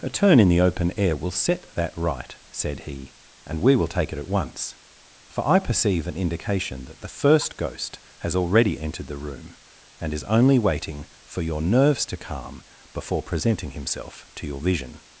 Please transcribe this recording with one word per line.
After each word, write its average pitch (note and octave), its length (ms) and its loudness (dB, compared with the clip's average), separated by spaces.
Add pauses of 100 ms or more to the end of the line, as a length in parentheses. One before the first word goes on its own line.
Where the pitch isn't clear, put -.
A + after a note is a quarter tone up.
"A D3+ 60 -4
turn F#3 300 6
in G2 100 8
the F2 120 6
open F2+ 360 2
air F#2 180 2
will D#2 160 -4
set - 440 -4
that E2+ 200 -4
right," D#2 400 -4 (160)
said C#2+ 300 -6
he, C2+ 320 -12 (320)
"and D#2+ 160 -4
we C3 140 6
will F2 120 2
take D#2+ 240 -2
it C#2+ 80 -6
at C#2+ 80 -10
once; - 480 -4 (540)
for - 180 -4
I E3+ 120 4
perceive F#2+ 480 0
an D#2 100 -6
indication E2 680 -4
that D2+ 160 -18
the - 60 -10
first - 480 2
ghost - 440 -8 (200)
has E2+ 160 -4
already F#2 440 2
entered D#2 280 -6
the D2 120 -8
room D2 380 -10 (420)
and D#2+ 120 -4
is D2+ 120 -4
only A#2+ 340 4
waiting D#2 480 0 (180)
for - 200 -6
your D#2 180 -2
nerves C3 460 4
to - 100 -6
calm C2+ 460 -10 (300)
before D#2+ 280 -2
presenting E2+ 500 -2
himself - 540 -10 (100)
to - 120 -8
your C#2 120 -6
vision." C#2+ 420 -2 (180)